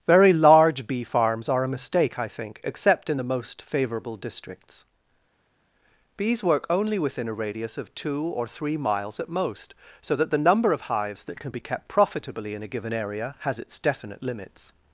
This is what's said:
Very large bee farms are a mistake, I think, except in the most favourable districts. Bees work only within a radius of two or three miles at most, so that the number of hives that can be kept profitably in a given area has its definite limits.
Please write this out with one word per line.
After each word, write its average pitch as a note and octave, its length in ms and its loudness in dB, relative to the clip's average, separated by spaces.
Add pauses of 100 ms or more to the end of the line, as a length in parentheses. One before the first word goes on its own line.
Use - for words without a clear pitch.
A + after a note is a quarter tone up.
Very F#3 260 8
large D#3 540 8
bee B2 160 -2
farms A2+ 440 0
are C3 160 0
a C3 60 -2
mistake, C3+ 480 0
I A#2+ 100 -4
think, G#2+ 360 -12
except - 440 0
in D3 120 -2
the B2+ 80 -4
most B2 380 -4
favourable A#2 520 -4
districts. - 720 -12 (1300)
Bees A3+ 260 -2
work D#3+ 260 2
only G#3 300 0
within C3+ 280 -2
a A2+ 60 -4
radius A2 460 -6
of A#2+ 160 -12
two D3 280 -4
or A#2+ 240 -4
three D3+ 300 -6
miles G#2 420 -2
at - 80 -6
most, E3 460 -6 (300)
so D3+ 120 0
that D#3 140 0
the D3+ 80 0
number F#3+ 340 4
of D3 120 -2
hives G#2 420 -4
that - 140 -12
can C3+ 120 -10
be A#2 100 -8
kept - 280 -8
profitably A2 640 0
in G#2 80 -8
a G#2+ 60 -10
given A2 260 -6
area A2 460 -6
has B2+ 200 -4
its - 200 -10
definite A#2 440 -4
limits. A#2 520 -10 (180)